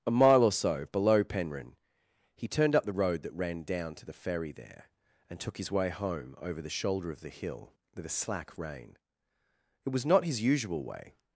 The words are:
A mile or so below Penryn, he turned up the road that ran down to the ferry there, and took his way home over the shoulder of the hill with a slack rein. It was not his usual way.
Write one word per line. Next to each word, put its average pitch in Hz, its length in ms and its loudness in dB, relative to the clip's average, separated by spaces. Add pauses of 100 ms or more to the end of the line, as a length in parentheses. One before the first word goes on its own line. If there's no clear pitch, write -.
A 117 40 0
mile 131 320 8
or 107 80 6
so 73 360 -2
below 104 360 4
Penryn, 73 520 -6 (600)
he - 120 -8
turned 151 280 2
up 139 100 4
the 104 80 -2
road 90 280 0
that 82 120 -10
ran 85 300 -4
down 82 320 -4
to - 100 -18
the 90 80 -12
ferry 82 380 -4
there, - 380 -18 (400)
and 90 100 -12
took - 180 -6
his 95 140 -6
way 95 180 2
home 82 500 -6
over 82 200 -6
the 78 100 -10
shoulder 95 420 -2
of 73 100 -10
the 76 80 -10
hill 64 440 -10 (220)
with 82 100 -10
a 80 40 -8
slack - 480 -6
rein. 65 400 -10 (880)
It - 40 -2
was 131 140 -2
not 175 220 4
his 135 160 -2
usual 113 420 0
way. 50 300 -10 (220)